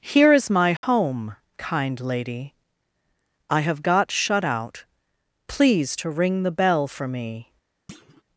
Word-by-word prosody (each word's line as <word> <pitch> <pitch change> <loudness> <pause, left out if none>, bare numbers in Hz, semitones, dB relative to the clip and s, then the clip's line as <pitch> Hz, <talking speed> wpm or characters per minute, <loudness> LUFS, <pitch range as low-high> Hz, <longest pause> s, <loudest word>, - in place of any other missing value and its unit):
"'Here 295 +1 +7
is 275 -6 +4
my 180 -3 +3
home, 145 - -2 0.2
kind 135 -6 -4
lady. 125 +1 -7 1.0
I 155 +1 +2
have 150 -1 -3
got 185 +3 +2
shut 200 -2 0
out, 115 -8 -5 0.6
please 225 - +2
to 165 - -6
ring 180 +4 -1
the 185 -1 -1
bell 170 -5 +1
for 135 +1 -9
me.' 115 -3 -9
160 Hz, 130 wpm, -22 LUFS, 125-190 Hz, 1.0 s, Here